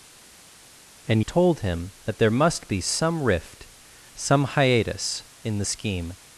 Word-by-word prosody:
And 110 -1 +3
told 175 - +3
him 90 -1 -5
that 110 - -5
there 110 -1 +4
must 155 +7 +2
be 100 -3 -2
some 160 - 0
rift, 90 - -2 0.5
some 140 0 +2
hiatus 130 -6 +1 0.2
in 110 -2 -4
the 100 - -3
scheme. 90 -4 -4
110 Hz, 130 wpm, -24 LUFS, 95-140 Hz, 0.5 s, there